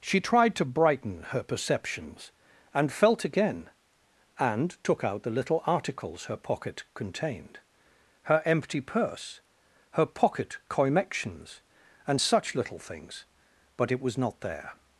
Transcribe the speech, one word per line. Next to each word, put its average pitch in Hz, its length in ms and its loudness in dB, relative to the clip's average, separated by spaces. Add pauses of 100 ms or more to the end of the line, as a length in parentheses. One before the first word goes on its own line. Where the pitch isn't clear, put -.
She - 180 2
tried 233 360 4
to 170 100 0
brighten 131 640 2
her 123 140 -2
perceptions, - 880 -6 (420)
and 143 180 2
felt 220 320 4
again, 147 460 0 (680)
and 131 320 2 (120)
took - 200 2
out 107 240 -2
the 117 80 -2
little 127 340 0
articles 139 600 -2
her 110 100 -4
pocket - 480 -6 (100)
contained, 101 680 -8 (640)
her 156 220 4
empty 160 340 0
purse, - 600 -4 (520)
her 156 140 4
pocket - 520 0 (120)
coimections, - 920 0 (440)
and 139 160 2
such - 340 2
little 107 260 -4
things, 82 440 -14 (540)
but 120 120 2
it 127 120 0
was 131 160 -2
not 120 240 -2
there. 80 320 -8 (260)